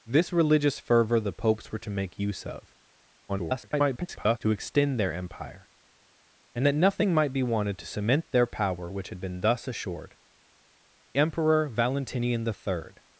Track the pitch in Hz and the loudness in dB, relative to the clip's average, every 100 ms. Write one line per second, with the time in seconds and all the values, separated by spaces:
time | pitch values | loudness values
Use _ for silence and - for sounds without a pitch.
0 | - 135 180 170 156 151 143 - - 120 | 2 0 2 2 4 4 2 -2 2 4
1 | 110 117 104 - 113 110 - 110 - 98 | 4 2 0 0 0 0 -4 -8 -4 -4
2 | 95 - 101 98 - - - _ _ _ | -4 -2 -2 -2 -8 -10 -14 _ _ _
3 | _ _ - 98 85 131 - 147 143 127 | _ _ -6 -4 -2 -4 -4 0 0 -2
4 | 180 - 107 117 110 107 - 143 143 123 | -8 -4 -2 0 0 -2 0 0 2 0
5 | 95 80 90 - 65 - - _ _ _ | -2 -2 -8 -10 -12 -14 -20 _ _ _
6 | _ _ _ _ _ 120 143 147 185 - | _ _ _ _ _ 0 0 4 2 2
7 | 208 160 147 135 127 113 101 95 - - | 2 2 2 0 0 0 0 -4 -6 -4
8 | 104 143 - 123 123 - 101 90 87 98 | 0 0 2 2 2 2 -2 -2 -4 -6
9 | 95 92 92 90 107 120 - 120 104 82 | -6 -6 -6 0 0 0 -4 -6 -6 -6
10 | 80 _ _ _ _ _ _ _ _ _ | -10 _ _ _ _ _ _ _ _ _
11 | _ 139 156 165 156 156 151 113 120 139 | _ 0 0 2 4 4 2 0 0 0
12 | 135 127 120 117 113 - - 87 - - | -2 -2 0 0 -2 -4 -2 -4 -4 -18
13 | _ | _